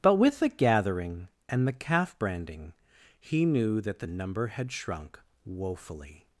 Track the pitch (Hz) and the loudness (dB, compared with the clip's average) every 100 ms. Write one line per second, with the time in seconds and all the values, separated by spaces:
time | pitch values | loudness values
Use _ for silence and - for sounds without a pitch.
0 | 190 196 262 277 302 - 123 110 98 90 | 6 6 4 4 -2 2 4 4 2 -2
1 | 87 85 90 _ - 127 131 131 - 170 | -4 -8 -14 _ -4 0 0 -2 -2 0
2 | 180 - 101 87 82 78 78 _ _ _ | 0 -2 -2 -2 -8 -12 -16 _ _ _
3 | - _ - 156 165 139 110 110 104 95 | -20 _ -4 0 2 2 2 0 -2 -6
4 | 82 87 95 98 117 - 127 - - 82 | -8 -6 -4 -4 -4 -4 -8 -6 -8 -8
5 | 76 - _ _ - 92 95 87 - 78 | -10 -20 _ _ -12 -8 -6 -6 -10 -14
6 | 71 78 _ _ | -14 -20 _ _